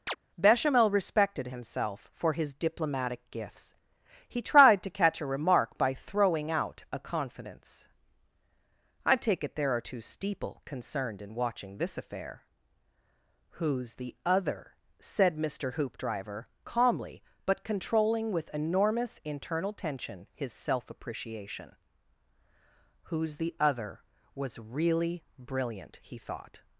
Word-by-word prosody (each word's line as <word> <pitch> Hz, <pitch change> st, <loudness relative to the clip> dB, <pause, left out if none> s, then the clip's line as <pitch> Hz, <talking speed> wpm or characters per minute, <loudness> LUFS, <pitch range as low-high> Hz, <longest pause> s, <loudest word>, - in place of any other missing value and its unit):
Bechamel 230 Hz, -, +7 dB
respected 200 Hz, -, +2 dB
himself 115 Hz, -4 st, -3 dB
for 160 Hz, -2 st, 0 dB
his 150 Hz, -4 st, -2 dB
diplomatic 140 Hz, -7 st, -2 dB
gifts. -, -, -7 dB, 0.5 s
He 240 Hz, -, -4 dB
tried 250 Hz, -7 st, +10 dB
to 195 Hz, -, 0 dB
catch 165 Hz, -4 st, +3 dB
a 145 Hz, -, -3 dB
remark 140 Hz, -1 st, +2 dB
by 130 Hz, -, +2 dB
throwing 165 Hz, -1 st, +1 dB
out 160 Hz, -, -2 dB
a -, -, -3 dB
confidence. -, -, -7 dB, 1.2 s
"I -, -, +7 dB
take 210 Hz, -, +1 dB
it 145 Hz, -, -4 dB
there 145 Hz, -3 st, 0 dB
are 120 Hz, -2 st, 0 dB
two 120 Hz, +1 st, -6 dB
steeple 195 Hz, -, -4 dB
concerned 125 Hz, -5 st, -3 dB
in 105 Hz, +2 st, -12 dB
watching 115 Hz, -5 st, -4 dB
this -, -, 0 dB
affair." -, -, -10 dB, 1.1 s
"Who's 130 Hz, -7 st, -1 dB
the 125 Hz, -1 st, -9 dB
other?" 185 Hz, +2 st, 0 dB, 0.2 s
said 180 Hz, -6 st, +4 dB
Mister 150 Hz, -4 st, -1 dB
Hoopdriver, 110 Hz, -7 st, -4 dB, 0.2 s
calmly, 245 Hz, 0 st, +1 dB, 0.2 s
but 195 Hz, 0 st, 0 dB
controlling 220 Hz, +2 st, +1 dB
with 165 Hz, -5 st, -3 dB
enormous 200 Hz, +10 st, +1 dB
internal 160 Hz, +6 st, -4 dB
tension 135 Hz, -, -6 dB
his 135 Hz, -7 st, -4 dB
self 125 Hz, -3 st, +2 dB
appreciation. 115 Hz, -3 st, -8 dB, 1.3 s
"Who's 160 Hz, -2 st, -3 dB
the 165 Hz, +2 st, -3 dB
other?" 125 Hz, -9 st, 0 dB, 0.3 s
was 135 Hz, -4 st, -4 dB
really 165 Hz, +8 st, -1 dB
brilliant, 125 Hz, -5 st, -6 dB
he -, -, -13 dB
thought. -, -, -11 dB
155 Hz, 120 wpm, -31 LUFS, 125-190 Hz, 1.3 s, tried